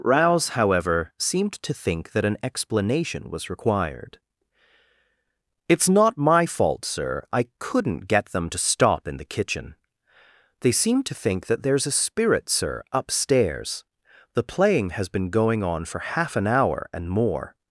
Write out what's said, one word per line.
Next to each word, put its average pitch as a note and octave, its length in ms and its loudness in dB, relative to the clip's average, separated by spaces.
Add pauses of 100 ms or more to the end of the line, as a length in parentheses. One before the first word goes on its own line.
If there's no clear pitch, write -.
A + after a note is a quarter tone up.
Rouse, E3 460 4
however, F2 680 2
seemed G3 340 -2
to - 220 -8
think - 380 -4
that G#2+ 120 0
an G#2 160 0
explanation A#2+ 880 -2
was E2 200 -8
required" F2+ 680 -2 (1500)
It's E3+ 180 4
not G#3 300 4
my D#3+ 300 4
fault, E2 360 0
sir; C2+ 480 -4
I B2 140 0 (140)
couldn't A2 480 -2
get G#2 240 0
them E2+ 180 -2
to - 80 -6
stop - 500 2
in C#2+ 100 -8
the C#2 140 -14
kitchen. - 440 -6 (840)
They C3 100 4
seem A#3+ 320 2
to - 100 -8
think F#2+ 320 -2
that A#2 160 -2
there's C3+ 240 0
a C#3+ 60 -4
spirit, - 580 0
sir, C2+ 320 -2 (100)
upstairs. G#2 920 0 (480)
The A#2+ 100 0
playing E3+ 480 2
has F#2+ 160 -4
been F#2 220 -2
going A2 320 2
on E2+ 240 -2
for - 140 -8
half - 360 -4
an G#2 120 0
hour A2+ 440 0
and E2+ 160 -8
more." F#2 480 -2 (140)